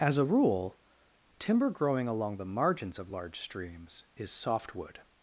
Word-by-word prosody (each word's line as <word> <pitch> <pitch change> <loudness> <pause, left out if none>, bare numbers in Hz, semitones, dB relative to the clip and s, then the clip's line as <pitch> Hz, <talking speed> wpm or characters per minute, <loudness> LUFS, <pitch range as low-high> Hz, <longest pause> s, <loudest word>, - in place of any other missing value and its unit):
As 145 -1 +5
a 140 - +6
rule, 100 - +3 0.6
timber 235 +6 +4
growing 140 - +1
along 110 -3 -2
the 95 - -7
margins 100 - 0
of 95 0 -11
large 90 -4 -8
streams 85 -7 -7
is - - -6
softwood. - - -2
105 Hz, 150 wpm, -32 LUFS, 90-145 Hz, 0.6 s, a